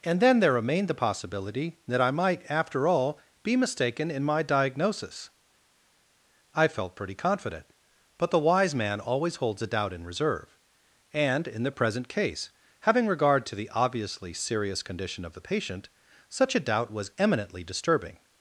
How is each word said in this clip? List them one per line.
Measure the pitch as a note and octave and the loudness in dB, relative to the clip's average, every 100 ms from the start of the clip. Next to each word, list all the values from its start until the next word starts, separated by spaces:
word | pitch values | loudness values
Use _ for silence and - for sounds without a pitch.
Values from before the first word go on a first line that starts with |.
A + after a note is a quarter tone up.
And | E3+ F3+ | 0 4
then | B3 B3 | 6 6
there | F3 | 6
remained | B2 A#2 E3+ G3 | 4 2 0 0
the | |
possibility | D3 A2+ G2 F2 G2 G2 A#2 E3 - - | 0 0 -2 -6 -6 -6 -4 -6 -8 -2
that | B2+ | 2
I | B2+ | 4
might, | D3 F#3 F3+ - | 4 0 0 -2
after | D3+ D#3+ C3+ D3+ | -2 0 0 2
all, | E3 C3 D3 _ _ | 2 0 -4 _ _
be | - B3+ | 0 0
mistaken | B3 - B2 A2+ D#3 | 0 0 -2 0 -4
in | C#3 | -2
my | C#3+ D3+ | 0 0
diagnosis. | D3+ C#3 C3+ B2+ G3 G#3 G2+ - - _ _ _ _ _ _ _ _ _ _ _ _ | 2 2 2 0 0 -2 -10 -14 -18 _ _ _ _ _ _ _ _ _ _ _ _
I | D#3 D#3+ | 0 0
felt | - F#2 - | 0 -8 -8
pretty | F#2+ | -10
confident. | G2 F3 G3+ - D#2 - _ _ _ _ - | -4 -2 -2 -4 -10 -16 _ _ _ _ -4
But | E3+ | 0
the | E3+ | 4
wise | D3+ F#3 F#3+ | 4 4 2
man | C#3 G#2 G#2 | 0 -2 -2
always | A#2+ C3 E3+ - | -2 0 0 -2
holds | A#2+ G#2 | -4 -2
a | A2 | -2
doubt | A2 G2+ | -2 -2
in | F2 | -6
reserve. | F2 F2 D3+ F#2+ - _ _ _ _ _ _ | -10 -2 -2 -2 -8 _ _ _ _ _ _
And, | D3+ C#3+ C3+ E3+ | -2 0 0 -2
in | A2 | -4
the | B2+ | -4
present | - A2+ A2 B2 | 0 0 0 -6
case, | - D#3+ D#2 - _ _ _ | -2 -2 -4 -12 _ _ _
having | - A#3 A3 | 2 4 2
regard | E3 D3 C#3 - | 4 4 4 2
to | |
the | G2+ G#2+ | -8 -4
obviously | A2+ B2 B2 G#2 - F2+ | 0 2 0 -6 -8 -10
serious | E2 - A2 G2+ F#2+ | -8 -4 -2 -2 -4
condition | - F2+ F#2 - | -8 -6 -6 -6
of | E2+ | -10
the | F2+ | -12
patient, | - G#3 - F#2+ - _ _ - _ | -4 -4 -4 -10 -12 _ _ -20 _
such | - C4 | -2 0
a | G#3+ | 2
doubt | C3 A2 A#2+ | 0 0 0
was | G#2+ G2+ - | -6 -8 0
eminently | G#3 C#3+ G2 F#2 | 2 2 -2 -10
disturbing. | F2+ - - D#3+ E2 E2 _ _ | -10 -6 0 0 0 -16 _ _